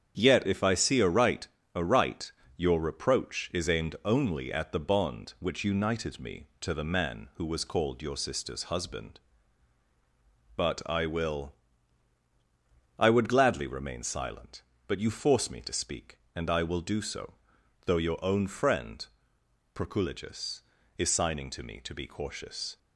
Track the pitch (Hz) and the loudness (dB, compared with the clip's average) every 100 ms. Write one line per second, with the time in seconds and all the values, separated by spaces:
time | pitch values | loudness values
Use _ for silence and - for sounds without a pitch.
0 | _ - 123 120 - 92 98 92 - 135 | _ 4 6 6 4 2 4 4 2 4
1 | 95 95 117 76 - _ _ 87 87 123 | 4 6 4 2 -8 _ _ -4 2 4
2 | 71 - - _ - - 87 82 80 - | 2 -4 -14 _ -20 0 4 4 2 0
3 | - 127 - - - 90 82 80 80 - | 2 2 2 -8 -4 -2 2 2 0 -4
4 | 101 123 127 76 64 78 80 85 71 101 | 0 2 2 -2 -4 -4 -4 -4 2 2
5 | 82 57 50 - 92 - 101 98 107 113 | 2 -4 -14 -6 -6 -2 0 0 0 -2
6 | 78 - 60 50 - _ - 76 76 92 | -6 -8 -10 -12 -16 _ -6 -4 -2 0
7 | 76 55 55 - 80 80 - 92 73 64 | -2 -6 -14 -8 -4 -4 -2 -2 -2 -4
8 | 73 69 - - - 62 - 87 87 55 | -8 -6 -6 -8 -8 -10 -6 -6 -4 -10
9 | 53 - _ _ _ _ _ _ _ _ | -12 -20 _ _ _ _ _ _ _ _
10 | _ _ _ _ _ - 85 73 - 82 | _ _ _ _ _ -2 -2 -2 -4 -2
11 | 82 82 80 73 69 _ _ _ _ _ | 0 0 0 -2 -6 _ _ _ _ _
12 | _ _ _ _ _ _ _ _ _ - | _ _ _ _ _ _ _ _ _ 4
13 | 113 120 110 127 131 80 69 65 69 60 | 6 6 6 6 6 4 -6 -6 -6 -8
14 | - - 64 52 - - _ _ - 95 | -6 -6 -6 -10 -16 -20 _ _ -4 0
15 | 113 - 151 123 - 62 - - - 65 | 0 2 4 4 4 -8 -8 -8 -6 -10
16 | - - _ - 85 85 82 87 87 107 | -12 -20 _ -6 0 0 0 -2 -2 -4
17 | - - - _ _ _ _ _ - 85 | -4 -8 -12 _ _ _ _ _ 0 2
18 | 82 82 92 101 98 - 143 90 57 55 | 2 0 0 0 0 0 0 0 -4 -14
19 | - _ _ _ _ _ _ - 87 107 | -16 _ _ _ _ _ _ -8 -4 -2
20 | 85 67 73 - - - _ _ _ - | -2 -4 -12 -10 -10 -10 _ _ _ -4
21 | 87 - 85 76 67 - 60 52 - - | -2 2 0 -2 -8 -10 -12 -12 -12 -10
22 | 64 - 69 - - - - - _ | -10 -8 -8 -8 -12 -10 -10 -12 _